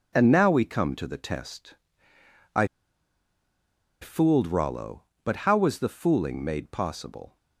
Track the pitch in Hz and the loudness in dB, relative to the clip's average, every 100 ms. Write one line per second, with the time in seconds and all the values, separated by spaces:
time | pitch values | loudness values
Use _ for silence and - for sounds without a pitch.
0 | _ - 120 160 196 147 110 - 78 67 | _ 4 6 6 6 4 0 -2 -2 -4
1 | - 71 - 71 - - - _ _ _ | -8 -10 -8 -10 -10 -20 -20 _ _ _
2 | _ _ _ _ _ - 104 _ _ _ | _ _ _ _ _ 0 0 _ _ _
3 | _ _ _ _ _ _ _ _ _ _ | _ _ _ _ _ _ _ _ _ _
4 | - - 160 147 87 87 73 60 55 53 | -10 0 2 2 2 0 -2 -6 -12 -14
5 | _ _ - 107 - 214 180 - 120 - | _ _ -6 -2 0 2 2 0 -8 -2
6 | 175 143 71 67 71 76 - - 90 - | 0 0 0 -4 -4 -6 -6 -6 -6 -6
7 | 62 52 50 _ _ _ | -16 -16 -20 _ _ _